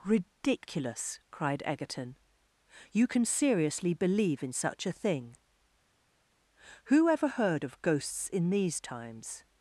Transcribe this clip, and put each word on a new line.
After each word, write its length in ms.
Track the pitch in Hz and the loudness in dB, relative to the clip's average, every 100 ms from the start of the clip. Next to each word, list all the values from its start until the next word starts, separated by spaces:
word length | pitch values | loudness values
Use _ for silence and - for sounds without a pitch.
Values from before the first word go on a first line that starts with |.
"Ridiculous!" 1120 | 185 220 - _ 277 240 - 165 127 110 - - _ | 4 2 2 _ 0 0 -2 -6 -6 -6 -10 -10 _
cried 320 | - 147 143 | -4 -2 -2
Egerton: 520 | - 147 - - 123 135 _ _ _ _ _ - - | -4 -6 -6 -8 -10 -12 _ _ _ _ _ -20 -4
"you 160 | 208 247 | 2 4
can 180 | 247 | 2
seriously 680 | 233 - 285 202 151 - 180 | 2 2 2 4 2 0 -2
believe 500 | 170 180 202 196 143 | 2 2 2 2 0
in 100 | 131 | -4
such 340 | - - - 190 | -4 -4 -4 -8
a 60 | |
thing? 440 | - 214 147 120 120 _ _ _ _ _ _ _ _ _ _ _ _ - - | -2 -2 -2 -4 -18 _ _ _ _ _ _ _ _ _ _ _ _ -20 -20
Who 240 | - 294 330 | 2 4 6
ever 200 | 302 294 | 4 2
heard 360 | - 208 151 | 2 0 0
of 160 | 139 - | -4 -2
ghosts 460 | 185 147 - - - | 0 0 -2 -8 -4
in 220 | 196 170 | 0 2
these 300 | 202 185 - | 2 0 -4
times?" 640 | - 123 117 113 104 - _ _ | -10 -10 -10 -14 -14 -16 _ _